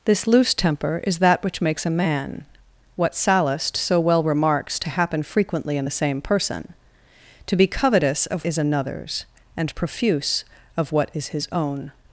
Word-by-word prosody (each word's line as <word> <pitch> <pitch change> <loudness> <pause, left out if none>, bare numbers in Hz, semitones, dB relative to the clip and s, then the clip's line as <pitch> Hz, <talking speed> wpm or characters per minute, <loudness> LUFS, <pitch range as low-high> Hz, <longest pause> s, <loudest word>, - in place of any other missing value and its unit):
This 210 -2 +3
loose 245 +2 +6
temper 165 -1 -1
is 185 -4 -1
that 180 -1 +5
which 195 -2 -4
makes 155 -1 -1
a 170 - 0
man, 160 -5 -2 0.5
what 170 -1 0
Sallust 165 -7 +2
so 180 -2 +2
well 165 0 +3
remarks 150 -1 +1
to 165 - -4
happen 160 0 -1
frequently 165 -5 -2
in 140 - -3
the 140 - -4
same 140 -2 -1
person, 200 +5 -2 0.7
to 195 - 0
be 190 +1 +7
covetous 175 - +2
of 165 -2 -5
is 170 -2 -1
another's, 145 -3 -2 0.3
and 165 -2 -3
profuse 170 - 0 0.3
of 165 -4 -2
what 150 -2 +1
is 150 -3 -5
his 150 -1 -4
own. 140 -4 -4
165 Hz, 170 wpm, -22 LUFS, 145-180 Hz, 0.7 s, be